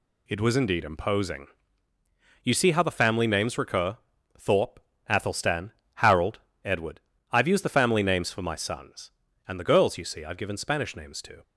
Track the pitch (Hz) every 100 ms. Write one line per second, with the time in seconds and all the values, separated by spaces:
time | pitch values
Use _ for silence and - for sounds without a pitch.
0 | _ _ _ 104 113 120 120 87 76 78
1 | - 101 92 69 71 _ _ _ _ _
2 | _ _ _ _ 123 117 185 165 165 -
3 | 113 113 117 101 113 - 120 95 90 117
4 | _ _ _ _ - 101 113 - _ _
5 | - 101 101 - 101 85 98 _ _ -
6 | 113 92 92 - _ _ - 90 80 -
7 | _ _ _ 117 135 196 147 139 120 110
8 | 98 92 87 - 90 78 - 73 69 -
9 | - _ _ _ - 92 87 170 143 -
10 | 85 - 76 92 101 104 - 147 120 85
11 | 73 69 - - _